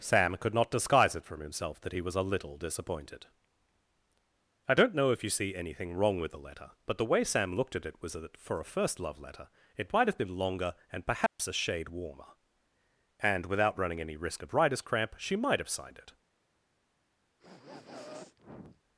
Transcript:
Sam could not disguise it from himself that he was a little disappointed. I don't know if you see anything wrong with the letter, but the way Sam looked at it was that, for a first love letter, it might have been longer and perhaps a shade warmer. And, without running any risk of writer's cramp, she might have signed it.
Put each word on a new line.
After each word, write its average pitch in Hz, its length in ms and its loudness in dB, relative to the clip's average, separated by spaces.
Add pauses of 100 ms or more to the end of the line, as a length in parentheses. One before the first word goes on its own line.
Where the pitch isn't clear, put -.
Sam 92 340 4
could 107 200 -2
not 117 160 4
disguise 117 440 6
it 80 80 -6
from 78 180 -12
himself 76 400 -6
that - 120 -8
he 90 80 -2
was 87 140 -4
a 95 80 2
little 92 340 -4
disappointed. 80 720 -6 (1400)
I 135 60 4
don't 196 220 6
know 139 160 6
if 113 120 2
you 107 60 -2
see 98 240 0
anything 87 400 -6
wrong 98 260 4
with 80 120 -2
the - 80 -12
letter, 71 320 -16 (160)
but 107 100 -2
the 117 80 2
way 180 180 4
Sam 95 320 0
looked 123 200 0
at 85 100 -4
it - 160 -10
was 85 120 -8
that, 80 220 -10
for - 240 -4
a 78 60 -6
first - 340 -2
love 76 200 -6
letter, 69 300 -16 (280)
it - 160 -4
might 240 140 4
have 202 100 -2
been 92 220 -2
longer 92 340 0 (180)
and 92 140 -8
perhaps - 420 0
a - 60 -6
shade 82 360 -2
warmer. 82 360 -8 (920)
And, 95 260 2
without 98 320 2
running 85 240 -2
any 80 160 -6
risk 80 240 -6
of 76 140 -10
writer's 143 260 4
cramp, 113 360 -2
she - 180 -2
might 233 240 0
have 87 100 -8
signed 65 300 -8
it. - 140 -20 (2750)